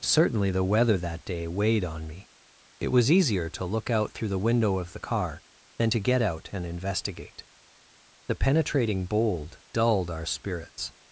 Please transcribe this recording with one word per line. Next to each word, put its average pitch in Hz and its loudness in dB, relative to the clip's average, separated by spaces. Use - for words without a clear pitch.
Certainly 120 2
the 92 2
weather 107 4
that 85 -6
day 85 -6
weighed 101 2
on 80 -6
me. 82 -12
It 67 -2
was 123 4
easier 117 2
to - -6
look 107 -2
out 110 0
through - -4
the 98 0
window 107 2
of 90 -6
the - -12
car 90 -4
than 113 2
to 113 0
get 123 2
out 82 -2
and 90 -4
investigate. 87 -6
The 110 0
penetrating 120 2
bold 101 0
dulled 107 2
our 82 -6
spirits. - -8